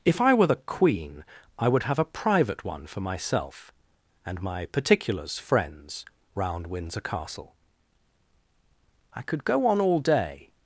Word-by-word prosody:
If 175 -1 +3
I 260 +2 +7
were 210 -7 +6
the - - +3
Queen 80 - 0 0.4
I 115 - +1
would 130 +1 +4
have 140 +2 -1
a 160 - +3
private 185 +1 +1
one - - -9
for 100 - -9
myself, 95 -2 -4 0.5
and 90 +1 -8
my 90 -2 -6
particulars - - +1
friends, 75 0 -2 0.3
round 85 -3 -4
Windsor 85 -2 -7
Castle; - - -8 1.6
I - - -9
could 155 -4 -5
go 255 - +2
on 205 -3 +3
all 180 -4 +3
day. 130 - 0
115 Hz, 145 wpm, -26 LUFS, -, 1.6 s, I